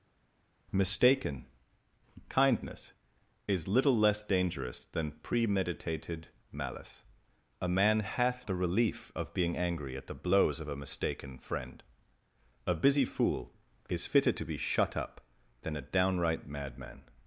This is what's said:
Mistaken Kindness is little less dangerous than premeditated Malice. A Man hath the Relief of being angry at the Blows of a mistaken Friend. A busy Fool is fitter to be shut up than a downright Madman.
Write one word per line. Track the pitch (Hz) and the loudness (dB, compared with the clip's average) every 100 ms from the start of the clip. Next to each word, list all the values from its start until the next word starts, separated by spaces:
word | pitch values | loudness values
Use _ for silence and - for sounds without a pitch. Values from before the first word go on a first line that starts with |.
| _ _ _ _ _ _ - | _ _ _ _ _ _ -2
Mistaken | 98 95 - 123 107 80 67 - _ _ _ _ _ _ - - | 2 4 6 6 4 -2 -6 -12 _ _ _ _ _ _ -20 -4
Kindness | - 139 120 - - - _ _ _ _ _ - | 2 4 2 -2 -10 -14 _ _ _ _ _ -2
is | 92 82 | 0 2
little | 110 139 117 | 2 4 4
less | 107 101 | 4 2
dangerous | - 92 90 69 62 - | 0 2 2 -2 -6 -8
than | - 85 78 - | -6 -2 -2 -6
premeditated | - 120 113 98 87 80 - 80 - 82 80 _ _ | -2 0 2 0 0 -4 -4 -4 -4 -8 -8 _ _
Malice. | 76 67 57 - - - - _ _ _ _ | -6 -6 -6 -12 -16 -18 -20 _ _ _ _
A | 90 | 0
Man | 90 104 110 | 2 4 2
hath | 104 - 123 127 - | -2 0 0 -2 -4
the | |
Relief | 90 87 98 113 - - | 0 2 2 2 -2 -10
of | - 80 | -8 -4
being | 87 85 80 | -2 0 0
angry | 87 82 69 65 | -2 -2 -4 -8
at | - | -8
the | |
Blows | 73 90 98 85 73 | -6 2 4 4 2
of | 73 | -4
a | 69 | -6
mistaken | 69 - 80 71 69 65 | -6 -2 -2 -4 -8 -12
Friend. | - 76 64 - - _ _ _ _ _ _ _ - | -6 -6 -6 -14 -20 _ _ _ _ _ _ _ -2
A | |
busy | 82 135 143 | 2 4 4
Fool | 127 - 110 71 60 _ _ _ - | 0 2 0 0 -6 _ _ _ -4
is | 87 - | -4 2
fitter | 139 135 | 4 4
to | 95 | -2
be | 85 76 | -6 -4
shut | - - 98 - | -2 0 0 -2
up | 67 - _ _ _ _ | -6 -10 _ _ _ _
than | - | -6
a | 76 | -6
downright | 67 92 95 90 85 80 71 | -2 0 2 2 0 0 -4
Madman. | 71 69 60 58 53 - - | -6 -6 -8 -12 -12 -18 -20